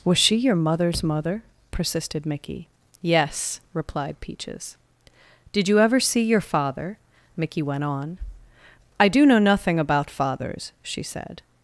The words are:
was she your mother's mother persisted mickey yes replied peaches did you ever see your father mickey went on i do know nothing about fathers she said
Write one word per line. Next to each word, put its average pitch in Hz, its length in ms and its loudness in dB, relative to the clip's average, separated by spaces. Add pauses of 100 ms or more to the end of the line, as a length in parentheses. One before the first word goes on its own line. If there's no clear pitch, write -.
was 175 140 4
she - 180 2
your 240 200 2
mother's 165 480 2
mother 160 400 -2 (280)
persisted 160 540 -4
mickey 151 440 -8 (320)
yes - 580 0 (140)
replied 151 460 -6
peaches - 560 -12 (760)
did 196 180 0
you 208 120 6
ever 226 200 6
see 240 220 0
your 226 180 4
father 147 580 -4 (380)
mickey 160 260 -4
went 143 220 -4
on 147 340 -6 (800)
i 208 100 4
do 269 180 6
know 254 120 8
nothing 202 400 4
about 147 320 0
fathers - 640 -6 (100)
she - 200 -10
said - 400 -12 (220)